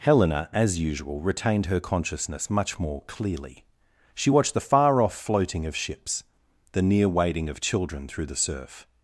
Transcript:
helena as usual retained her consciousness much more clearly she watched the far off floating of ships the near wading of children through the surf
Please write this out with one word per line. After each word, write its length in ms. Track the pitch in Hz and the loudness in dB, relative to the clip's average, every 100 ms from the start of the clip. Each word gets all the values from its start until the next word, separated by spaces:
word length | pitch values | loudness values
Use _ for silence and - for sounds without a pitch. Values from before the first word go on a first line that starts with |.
helena 480 | 147 147 87 76 80 | 6 6 6 2 -2
as 280 | 104 113 85 | 0 0 2
usual 400 | 80 71 69 73 | -2 -2 -6 -4
retained 480 | 87 92 117 107 87 | -2 0 0 0 0
her 120 | 90 | -2
consciousness 720 | - 92 85 78 - 71 - | 0 -2 -2 -6 -8 -8 -2
much 300 | 104 95 - | -2 -2 -4
more 240 | 80 71 | -6 -6
clearly 600 | - - 104 82 69 64 _ _ _ _ _ | -12 -6 -4 -4 -10 -16 _ _ _ _ _
she 160 | - - | -2 4
watched 240 | 143 135 | 4 4
the 80 | - | -2
far 400 | - 139 143 131 | 2 4 6 4
off 120 | 107 | 2
floating 520 | - - 104 92 90 78 | 0 -2 0 0 -2 -6
of 100 | - | -6
ships 480 | - - - - - _ _ _ _ | -8 -10 -8 -10 -10 _ _ _ _
the 100 | 92 | 0
near 280 | 92 101 101 | 4 4 4
wading 400 | 87 87 80 78 | 2 2 0 -4
of 100 | 71 | -6
children 480 | - 107 90 71 67 | -2 -2 -2 -6 -10
through 200 | - 76 | -8 -6
the 60 | |
surf 540 | 71 - 69 65 - - _ | -4 -4 -6 -10 -18 -20 _